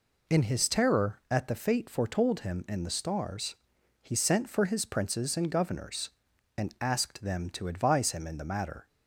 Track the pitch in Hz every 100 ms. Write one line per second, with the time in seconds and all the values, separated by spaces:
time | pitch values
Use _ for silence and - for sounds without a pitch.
0 | _ _ _ 160 110 127 - - 240 123
1 | 101 - _ 127 - - - 233 220 -
2 | 117 - 247 208 98 90 - 101 85 -
3 | - 202 87 101 - - _ _ _ _
4 | - 117 - 202 254 - 190 220 - 120
5 | 101 117 131 - 170 165 180 87 - -
6 | - _ _ _ _ - 101 - 123 123
7 | - - 101 90 87 - 90 85 127 151
8 | 113 82 80 156 123 104 87 - _ _